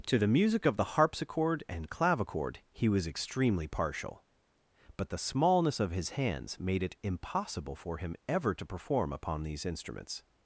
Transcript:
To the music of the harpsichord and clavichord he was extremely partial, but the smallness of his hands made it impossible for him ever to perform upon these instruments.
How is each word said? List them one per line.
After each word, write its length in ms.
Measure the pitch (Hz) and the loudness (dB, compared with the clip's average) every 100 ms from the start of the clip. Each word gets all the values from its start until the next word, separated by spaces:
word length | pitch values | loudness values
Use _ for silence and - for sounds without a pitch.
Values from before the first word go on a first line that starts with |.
| - | 2
To 100 | 123 | 4
the 100 | 104 | 6
music 380 | 127 214 220 | 6 6 4
of 120 | 147 104 | 2 2
the 200 | 101 - | 0 4
harpsichord 640 | 156 - 156 - 160 160 - | 4 2 -4 0 0 0 -4
and 200 | 82 78 | -8 -8
clavichord 680 | - 175 151 101 82 67 - _ | 0 2 2 0 -2 -4 -6 _
he 180 | - 113 | 0 2
was 180 | 101 82 | 2 0
extremely 600 | 69 - 131 127 95 78 | -6 -6 0 2 2 0
partial, 580 | - 80 - - - _ _ _ _ _ _ - - | -2 -2 -2 -8 -12 _ _ _ _ _ _ -16 -6
but 120 | 98 | -4
the 80 | 85 | -4
smallness 640 | - 131 165 185 160 - | -2 2 4 6 4 2
of 120 | 98 | 0
his 200 | 90 82 | 0 -2
hands 480 | - 131 69 - - | -2 -2 -2 -6 -4
made 240 | 92 92 | 0 0
it 140 | 90 - | 0 -4
impossible 760 | 104 90 - 185 208 - 69 | -4 -4 -2 -4 -4 -8 -8
for 220 | 73 85 80 | -8 -6 -6
him 180 | 85 - - | -6 -6 -2
ever 260 | 175 131 | 0 0
to 100 | 87 | -2
perform 480 | 82 92 - 135 78 | -6 -10 -2 0 0
upon 300 | 69 - 78 | -2 -4 -4
these 220 | 78 76 | -4 -4
instruments. 580 | 90 80 - 52 - - _ _ | -6 -6 -8 -12 -10 -14 _ _